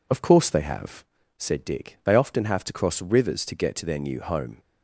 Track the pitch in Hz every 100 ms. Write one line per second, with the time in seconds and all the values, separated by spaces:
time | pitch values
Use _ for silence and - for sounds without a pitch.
0 | _ 123 - 175 - 78 71 52 50 -
1 | _ _ _ _ - 69 - 71 - _
2 | - 110 139 - 107 95 - - 92 -
3 | 90 120 110 65 - - 82 - 82 73
4 | 71 64 - 82 60 55 _ _